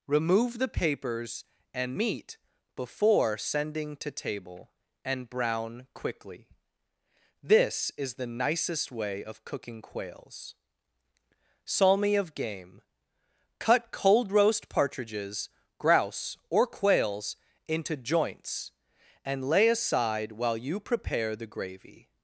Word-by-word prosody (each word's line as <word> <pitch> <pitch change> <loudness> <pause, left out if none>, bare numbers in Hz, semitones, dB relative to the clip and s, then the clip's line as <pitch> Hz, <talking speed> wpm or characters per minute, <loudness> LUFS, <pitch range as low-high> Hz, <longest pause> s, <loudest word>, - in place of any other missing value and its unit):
Remove 185 - +3
the 260 +2 +1
papers 120 - -2 0.3
and 125 +4 -3
meat 235 - -2 0.4
before 210 - +3
sending 150 +5 -3
to 150 - -5
table, 90 -8 -7 0.3
and 130 -3 -3
brown 120 0 -3
quickly. - - -8 1.0
This 475 +4 +4
is 135 -3 -3
the 125 0 -5
nicest 145 +6 -1
way 105 -4 -4
of 110 0 -13
cooking 120 -5 -9
quails. - - -10 1.1
SALMI 200 +2 +5
OF 185 -6 0
GAME. 95 -4 -7 0.8
Cut 235 0 +4
cold 200 +1 +4
roast 210 +1 +4
partridges, 110 -7 -2 0.3
grouse, - - +3
or - - +5
quails 105 0 +1 0.3
into 160 -1 -2
joints, 150 +6 -2 0.5
and 135 -1 -3
lay 200 +9 +6
aside 115 - +1
while 115 +1 -1
you 140 - -4
prepare 115 - -2
the 115 0 -9
gravy. 95 -7 -10
130 Hz, 110 wpm, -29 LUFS, -, 1.1 s, lay